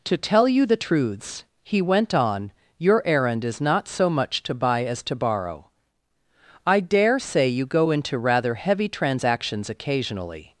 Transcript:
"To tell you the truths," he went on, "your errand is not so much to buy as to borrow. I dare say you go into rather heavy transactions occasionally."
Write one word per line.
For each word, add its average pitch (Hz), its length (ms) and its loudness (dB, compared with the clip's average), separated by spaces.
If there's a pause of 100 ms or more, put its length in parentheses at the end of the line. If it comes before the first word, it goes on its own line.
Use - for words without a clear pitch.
"To 180 120 0
tell 220 300 4
you 262 180 2
the 220 120 2
truths," 123 680 -4 (180)
he 202 180 -2
went 190 320 0
on, 104 380 0 (260)
"your 196 280 2
errand 123 400 0
is 117 160 -6
not 151 260 0
so 185 220 0
much 143 340 -2
to 143 120 -6
buy 123 300 0
as 120 180 -6
to - 120 -6
borrow. 98 540 -4 (960)
I 196 140 4
dare 208 400 2
say 143 280 0
you 127 180 0
go 160 260 2
into 147 260 -2
rather 120 380 2
heavy 202 340 0
transactions 123 800 -2
occasionally." 98 800 -6 (100)